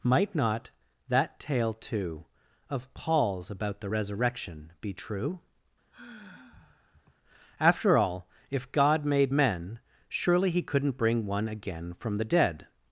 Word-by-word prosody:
Might 175 +12 +3
not 115 -8 0 0.4
that - - +2
tale 120 -6 0
too 90 -7 -5 0.4
of 130 -2 -5
Paul's 105 - 0
about 105 0 -5
the 100 - -5
resurrection 100 -6 -2
be 100 -2 -6
true? 115 - -5 2.2
After - - +6
all, 90 0 0 0.2
if 135 -1 -4
God 150 +1 +4
made 140 -2 +3
men, 115 -7 +1 0.3
surely 180 +2 +3
He 175 +1 +1
couldn't 140 -3 0
bring 115 -2 +2
one 100 +2 -1
again 90 -5 -7
from 105 +3 -4
the 110 - -1
dead. 110 - +2
115 Hz, 125 wpm, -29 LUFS, 100-140 Hz, 2.2 s, After